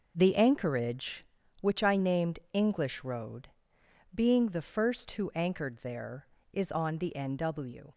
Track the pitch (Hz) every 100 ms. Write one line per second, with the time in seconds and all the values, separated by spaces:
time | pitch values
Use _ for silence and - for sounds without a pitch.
0 | _ 165 185 185 233 277 170 131 120 127
1 | - - - _ _ - 196 202 202 196
2 | 185 175 170 165 _ 196 214 196 135 -
3 | 131 120 113 117 - _ _ _ _ _
4 | _ 185 233 247 226 170 - - 233 247
5 | - - 196 165 175 180 139 117 123 120
6 | 113 127 - _ _ 196 185 160 160 156
7 | 175 - 135 135 160 151 131 117 -